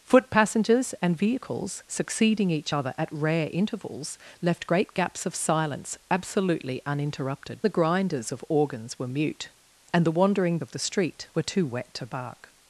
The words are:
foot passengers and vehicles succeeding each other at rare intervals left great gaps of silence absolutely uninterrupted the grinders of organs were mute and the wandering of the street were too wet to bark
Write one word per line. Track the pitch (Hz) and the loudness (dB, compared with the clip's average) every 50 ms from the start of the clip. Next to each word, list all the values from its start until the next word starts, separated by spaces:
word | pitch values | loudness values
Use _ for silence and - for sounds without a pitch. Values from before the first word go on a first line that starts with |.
| _ | _
foot | - - 254 254 - | 6 6 6 6 6
passengers | - 220 220 - - 233 202 - 226 254 254 - - - | 4 4 4 4 2 0 4 4 4 4 4 -2 -4 0
and | - 175 170 | 0 0 2
vehicles | 151 202 214 247 269 - - - - 185 196 - - - | 2 2 0 0 -2 -4 -6 -6 -6 -4 -6 -8 -12 -12
succeeding | - - - - - - - 226 220 220 202 202 180 | -10 -6 -6 -4 -4 0 2 4 4 4 2 2 0
each | 165 151 - - 160 | 0 0 -2 -2 -2
other | 147 127 131 - | -2 -2 -2 -4
at | - 160 - | -4 -6 -4
rare | - 147 151 156 160 170 156 - | -2 -2 0 2 2 2 0 0
intervals | - 165 208 214 - 190 - - 113 117 156 - - - - - - - | 0 -2 -2 -2 -2 -8 -8 -10 -10 -8 -10 -10 -12 -14 -18 -20 -12 -2
left | - 170 165 - - | 0 0 0 0 0
great | - 170 180 220 - _ | 0 0 0 0 0 _
gaps | - 175 - - - - | -2 -2 -2 -4 -6 -6
of | 180 - | -6 -4
silence | - - - 160 160 156 151 135 - - - - - _ _ | -2 0 2 2 2 2 -2 -4 -8 -10 -12 -12 -14 _ _
absolutely | 180 190 185 - - 208 190 185 165 - - 131 131 - - | -2 0 0 -2 -2 0 0 2 0 -2 -2 -6 -8 -6 -4
uninterrupted | 143 143 143 147 147 - - 139 135 139 - - - 120 - | -4 -2 -2 -2 -4 -4 -4 -4 -6 -6 -8 -10 -14 -8 -2
the | - 208 | -2 0
grinders | - 185 165 160 175 190 196 180 160 127 110 - | 2 2 2 4 4 2 2 0 -2 -4 -4 -6
of | 131 120 - | -8 -8 -4
organs | _ 165 147 151 139 139 113 110 120 - - | _ 2 2 2 2 -2 -10 -10 -12 -8 -8
were | 135 | -6
mute | 123 127 143 156 - - _ - - _ _ _ _ _ _ _ - - | -4 -2 -2 -2 -2 -2 _ -12 -14 _ _ _ _ _ _ _ 0 2
and | 170 165 | 4 4
the | 165 | 4
wandering | 160 170 190 196 202 202 185 170 170 160 | 4 4 4 4 4 2 2 0 0 -2
of | 139 - | -4 -6
the | - 135 | -8 -6
street | - - - 208 185 139 - - - - _ | -6 -2 0 0 0 0 -2 -8 -20 -6 _
were | 165 | -4
too | 151 - - 202 175 | -4 0 0 0 0
wet | 131 113 123 - - _ | 0 -2 -6 -8 -8 _
to | - 135 | -12 -12
bark | 110 - 131 123 117 - _ - - _ _ _ | -10 -10 -10 -10 -10 -14 _ -20 -20 _ _ _